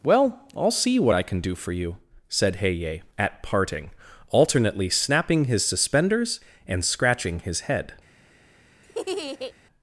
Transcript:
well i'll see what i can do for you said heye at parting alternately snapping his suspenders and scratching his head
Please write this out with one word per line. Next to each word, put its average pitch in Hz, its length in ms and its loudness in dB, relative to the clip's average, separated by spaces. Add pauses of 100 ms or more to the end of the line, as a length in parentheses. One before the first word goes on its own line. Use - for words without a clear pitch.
well 247 520 4
i'll 202 160 2
see 254 280 0
what 117 160 4
i 90 100 4
can 92 180 -2
do 90 140 -2
for - 180 -8
you 87 240 -4 (320)
said 95 280 0
heye 85 460 -2 (140)
at - 260 -4
parting 85 480 -2 (380)
alternately 113 600 4
snapping 156 560 0
his 120 200 0
suspenders 202 760 0 (260)
and 92 180 -2
scratching 107 560 0
his - 200 -6
head - 340 -6 (1900)